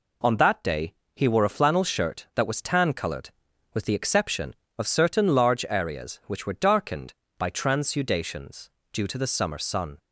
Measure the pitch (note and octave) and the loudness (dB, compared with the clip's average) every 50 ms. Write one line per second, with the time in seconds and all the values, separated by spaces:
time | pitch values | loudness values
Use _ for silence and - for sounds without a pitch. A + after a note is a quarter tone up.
0 | _ _ _ _ - A#2+ A2+ G#2 - F#3+ G#3+ _ - G2 D#2+ D#2 D#2+ E2 _ _ | _ _ _ _ 0 0 4 4 4 4 4 _ -2 -2 0 0 -2 -6 _ _
1 | _ _ _ - C#3+ B2 A2+ A2 G#2 G#2 - - D3 D3 E3 F#3 F#3+ - - - | _ _ _ 0 2 4 4 4 4 2 2 2 2 4 4 2 0 0 0 0
2 | F2 D#2+ - - - _ _ - A2+ A#2 A2 - _ - F3+ F3+ F3+ E3 C3+ - | -2 -2 -2 -8 -18 _ _ -2 -2 -2 -2 -6 _ 0 2 2 2 2 0 -2
3 | - F2 D2+ C2 - - _ _ _ _ _ _ _ _ _ A2 - - G#2 - | -4 -4 -4 -6 -10 -14 _ _ _ _ _ _ _ _ _ -4 0 0 -2 0
4 | - - - G2+ G#2+ - - - D#2 C2 - _ _ _ _ - A2 - - - | 0 2 2 2 2 0 -6 -6 -6 -8 -10 _ _ _ _ -6 -2 0 2 2
5 | D#3+ E3+ - A3 G#3 F#3+ D3 B2+ A#2+ A#2+ B2 A#2+ - - G#2 G2 F2 E2 D2 C2 | 2 4 2 2 2 4 4 4 4 4 2 0 -2 -2 -2 -2 -2 -2 -6 -8
6 | B1 - - - _ - G#2 - - G2+ F#2 _ - G3 G#3+ G#3 - - F2+ D2 | -10 -12 -14 -16 _ -8 -8 -6 -4 -6 -4 _ 2 2 2 2 0 -4 -8 -8
7 | C2 B1 _ _ _ _ _ _ F#2 F#2 - - - C#3 C3+ C#3+ C#3+ - - D3 | -8 -14 _ _ _ _ _ _ -6 -4 -4 -2 0 0 0 0 0 -2 -2 -2
8 | C3+ - G2+ E2+ D#2+ - - D2+ C#2 - - - - _ _ _ _ _ - - | 0 0 0 -2 -2 -4 -8 -10 -12 -12 -16 -18 -20 _ _ _ _ _ -4 -4
9 | G2+ F#2+ - B2+ C3+ B2 - - G#2+ E2 D2 D2 - - - G2 F2+ D2+ C#2+ - | -4 -4 -2 -4 -2 -2 0 0 0 -2 -2 -4 -6 -4 -2 -4 -4 -6 -10 -16
10 | _ _ | _ _